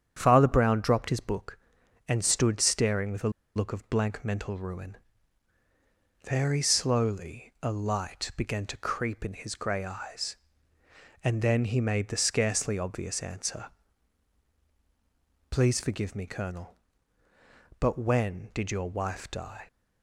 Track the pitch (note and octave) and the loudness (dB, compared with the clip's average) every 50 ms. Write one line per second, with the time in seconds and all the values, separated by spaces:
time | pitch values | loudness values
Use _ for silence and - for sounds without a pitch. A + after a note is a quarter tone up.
0 | _ _ _ - - B2 B2 C3 C#3 B2+ - C3 A#2 A2+ A2 A2 G#2 - A#2+ A2 | _ _ _ 2 6 8 8 8 8 8 6 4 6 6 4 2 4 2 2 2
1 | - - B2 A2+ - - G#2 F#2+ - - - _ _ _ _ _ _ _ _ _ | 2 -2 -4 -4 -2 -4 -4 -4 -4 -12 -18 _ _ _ _ _ _ _ _ _
2 | _ - B2 A#2 G#2 - - - B2+ A#2 G#2+ - - - - - B2 G#2+ G#2 G2 | _ 0 0 2 2 0 4 4 4 4 4 4 2 0 2 2 2 2 2 0
3 | G2 G2+ G2+ G2 - G#2+ G#2+ _ _ _ _ G#2 G2+ - - G2 - _ A2+ A2 | -2 -2 -4 -2 -2 -2 -2 _ _ _ _ -2 -2 -2 -6 -10 -4 _ 0 0
4 | A2 G#2+ G2+ - - A2 G#2 G2+ - - G2+ F#2 F#2+ F#2 F2+ F2+ F#2 F#2 G2 - | 0 0 -4 -6 -4 -4 -4 -4 -4 -6 -6 -6 -6 -6 -8 -8 -10 -12 -14 -18
5 | _ _ _ _ _ _ _ _ _ _ _ _ _ _ _ _ _ _ _ _ | _ _ _ _ _ _ _ _ _ _ _ _ _ _ _ _ _ _ _ _
6 | _ _ _ _ - - C3+ C3 C#3 C#3+ C#3+ C#3+ C#3+ - - - - C3 B2 A#2 | _ _ _ _ -6 -2 0 0 2 2 0 0 2 2 2 2 2 2 2 4
7 | A2+ A2 G2+ F#2 F2 E2 - A#2 - - _ _ - A#2+ G#2+ G#2 G#2 G#2+ G#2+ G2+ | 2 2 0 -4 -8 -12 -14 -16 -18 -20 _ _ -4 -4 -2 -2 -2 0 -2 -2
8 | F#2 E2+ - _ - - - - A#2 - A#2+ G#2 G2+ - - - - - - - | -2 -6 -8 _ -10 -8 -4 -6 -4 -2 -2 -4 -4 -6 -10 -6 -4 -4 -2 -2
9 | B2 A#2 G#2 - - G2+ F#2+ - - A2 - - - A2 G2+ G2 F#2+ F#2+ F#2 G2 | -2 -4 -4 -6 -8 -10 -10 -10 -10 -12 -10 -6 -4 -2 -2 -2 -4 -6 -10 -10
10 | - - - - - - - _ _ _ _ _ _ _ _ _ _ _ - - | -12 -14 -8 -8 -8 -8 -8 _ _ _ _ _ _ _ _ _ _ _ -20 -20
11 | - - - - - B2+ A#2 A2 A2 A#2 A#2 A#2 A#2+ G#2 A2+ B2+ A2+ A2 G#2+ G#2 | -20 -20 -20 -2 -2 0 0 2 4 4 4 4 2 2 2 2 2 2 2 0
12 | G2+ - - - - - - - A2 G#2+ G2+ - - - G#2 F#2 F2+ F#2 - - | 0 0 -2 0 0 2 2 2 2 2 0 -2 -2 0 -2 -2 -2 -4 -6 -8
13 | F2+ F2+ - - - F#2 F2+ F#2+ - - - - - - _ _ _ _ _ _ | -8 -6 -6 -6 -6 -8 -10 -6 -6 -6 -6 -6 -14 -14 _ _ _ _ _ _
14 | _ _ _ _ _ _ _ _ _ _ _ _ _ _ _ _ _ _ _ _ | _ _ _ _ _ _ _ _ _ _ _ _ _ _ _ _ _ _ _ _
15 | _ _ _ _ _ _ _ _ _ _ - C3+ B2+ B2 A#2+ - - - G#2 - | _ _ _ _ _ _ _ _ _ _ 2 4 4 4 4 2 -2 -4 -4 -2
16 | G#2 F#2+ - G2+ F#2 F2 - - G2+ F2+ F2+ F2 F2 - - _ _ _ _ _ | -6 -6 -4 -8 -8 -8 -6 -6 -6 -6 -6 -8 -12 -14 -18 _ _ _ _ _
17 | _ _ _ _ _ _ _ _ _ - - - - _ - _ - B2 - C3 | _ _ _ _ _ _ _ _ _ -20 -20 -20 -20 _ -4 _ 0 0 2 0
18 | A#2 A2+ B2 B2 A2 G2+ F2+ F2+ G#2 G#2+ - A#2 G#2 F#2+ G#2 F#2+ F2+ F2+ F#2 G2+ | 2 2 4 4 2 0 -4 -6 -12 -8 -4 -4 -4 -2 -2 -2 -4 -2 -2 -2
19 | F#2+ F#2+ F2+ - - - - - E2+ - - - - - _ _ _ _ _ _ | -2 -2 -4 -8 -12 -10 -10 -10 -10 -10 -14 -16 -18 -18 _ _ _ _ _ _